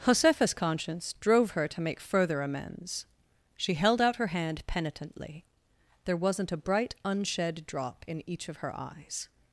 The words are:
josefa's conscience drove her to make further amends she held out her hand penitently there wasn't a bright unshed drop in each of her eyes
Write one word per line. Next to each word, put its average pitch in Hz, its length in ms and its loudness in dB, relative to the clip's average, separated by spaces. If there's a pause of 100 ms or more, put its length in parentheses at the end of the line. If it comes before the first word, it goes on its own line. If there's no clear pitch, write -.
josefa's 254 500 6
conscience 165 640 -4
drove 226 320 6
her 151 160 0
to - 140 -6
make 160 180 -2
further 165 420 2
amends - 640 -6 (520)
she - 180 0
held 220 260 4
out 240 160 4
her 233 120 -2
hand 160 380 -2
penitently 156 800 -6 (600)
there 180 120 0
wasn't 185 360 0
a 170 40 -2
bright 202 380 0 (100)
unshed 180 640 -2
drop 131 400 -6
in 160 220 -6
each 175 200 -10
of 151 100 -12
her - 160 -6
eyes - 540 -10 (240)